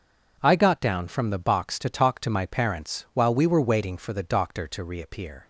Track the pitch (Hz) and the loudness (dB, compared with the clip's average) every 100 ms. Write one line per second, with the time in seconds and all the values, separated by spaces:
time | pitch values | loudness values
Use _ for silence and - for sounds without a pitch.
0 | _ _ _ _ 139 170 196 165 120 92 | _ _ _ _ 2 6 4 2 0 -2
1 | 87 - 113 98 101 98 90 - 123 - | -4 -4 -2 0 0 0 -2 -6 -6 2
2 | 131 - - 101 92 - 117 87 78 - | 2 2 -2 -2 -2 -2 -2 -2 -8 -12
3 | - - 120 120 165 165 117 110 95 90 | -6 2 2 4 4 4 4 0 0 -6
4 | - 101 92 104 90 - 80 - 85 87 | -6 -6 -2 -2 0 -6 -8 -8 -8 -8
5 | 82 - 85 67 | -10 -10 -12 -12